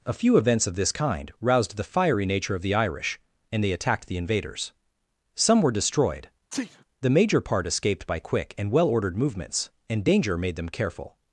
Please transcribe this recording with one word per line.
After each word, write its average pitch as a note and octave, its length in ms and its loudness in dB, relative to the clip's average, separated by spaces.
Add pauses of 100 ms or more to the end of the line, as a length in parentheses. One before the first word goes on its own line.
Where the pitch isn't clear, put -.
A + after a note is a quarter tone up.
A A#2+ 100 -4
few A#3+ 220 2
events A#2 300 4
of F#2 100 -6
this F#2+ 160 0
kind F2 400 -4 (100)
roused A#2 360 2
the G#2+ 60 -4
fiery C#3+ 420 0
nature G2 300 0
of F2 80 -6
the G2 100 0
Irish; G2+ 460 -2 (320)
and G#2+ 120 0
they G2+ 80 0
attacked G#2 360 -2
the F2+ 100 -6
invaders. F2 560 -4 (600)
Some A3+ 260 4
were D3 100 4
destroyed; G2 600 0 (720)
the B2 80 2
major E3+ 320 4
part F#2 240 -2
escaped - 400 -2
by E2 140 -4
quick - 360 -4
and G2+ 160 -4
well D#3+ 160 2
ordered G2+ 300 0
movements; - 520 -4 (200)
and G#2+ 160 -2
danger D#3+ 320 2
made F2+ 180 -2
them E2+ 140 -6
careful. - 480 -8 (160)